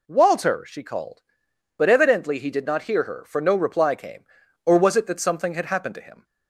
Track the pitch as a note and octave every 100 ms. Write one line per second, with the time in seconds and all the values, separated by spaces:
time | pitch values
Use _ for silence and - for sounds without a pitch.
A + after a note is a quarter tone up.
0 | _ F#3+ F#4 F4 E3+ G2 - - B2 G2+
1 | D#2 - _ _ _ _ _ - D3+ B3+
2 | D4 G#3 D3 C#3 C#3 C#3 C#3 D#3 - G3+
3 | A2 D#2+ - D3 D#3 G3 D3+ E3+ D#3 C3
4 | F2+ G#1+ _ _ _ _ - F3 F#3+ A3
5 | G#3+ - F#3 E3+ F3+ E3 E3 F#3 B2+ -
6 | - - _ _